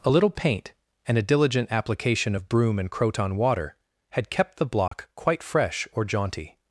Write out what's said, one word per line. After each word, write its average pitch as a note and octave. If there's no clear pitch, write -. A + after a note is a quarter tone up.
A C3+
little E3+
paint, -
and A#2
a A2+
diligent C3
application A2+
of F#2+
broom A2+
and F#2
Croton G#2
water, G#2+
had A#2+
kept -
the D3
block G2
quite -
fresh -
or A2
jaunty. G2